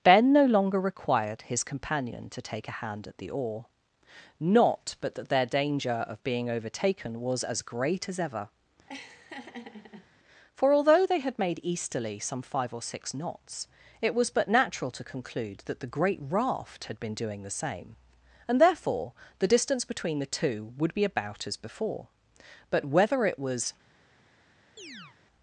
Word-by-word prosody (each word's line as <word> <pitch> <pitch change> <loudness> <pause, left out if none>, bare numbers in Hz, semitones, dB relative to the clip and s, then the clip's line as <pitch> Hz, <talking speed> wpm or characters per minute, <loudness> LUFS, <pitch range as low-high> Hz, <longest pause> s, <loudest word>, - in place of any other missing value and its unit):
Ben 215 +9 +10
no 290 -1 +9
longer 200 -5 +4
required 110 - 0
his 120 -2 0
companion 140 -3 -5
to 125 - -10
take 110 -3 -8
a - - -7
hand 105 -3 -8
at - - -17
the 95 - -10
oar. 115 -3 -5 0.7
Not 195 +10 +4
but - - -5
that - - -10
their 135 -3 +4
danger 140 -2 0
of 110 -2 -13
being 120 -2 -2
overtaken 115 - -3
was 125 0 -1
as 120 - -2
great 145 +12 -3
as 190 -1 -6
ever; 140 - -4 2.0
for 275 +2 +5
although 310 +5 +7
they 365 -2 +2
had 265 -3 -4
made 175 -5 -1
easterly 130 -11 -4
some 125 +4 -5
five 125 -2 -4
or 120 - -9
six - - -6
knots, - - -8 0.4
it 225 - +2
was 240 -1 +2
but - - +1
natural 230 - +3
to 120 - -11
conclude 120 -6 -8
that - - -7
the 135 - -7
great 170 +9 0
raft 205 - -2
had 110 -1 -10
been 110 -2 -6
doing 105 -3 -6
the 100 - -12
same; - - -6 0.5
and 245 +2 +2
therefore 335 +1 +4 0.2
the 190 - +2
distance 240 +2 +3
between 175 -10 -4
the 140 - -3
two 110 -4 -3
would 160 +3 0
be 205 +2 +1
about 105 - -3
as - - -4
before. - - -7 0.6
But - - +1
whether 200 - +4
it 185 - +1
was 130 -3 -2
140 Hz, 160 wpm, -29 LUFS, -, 2.0 s, Ben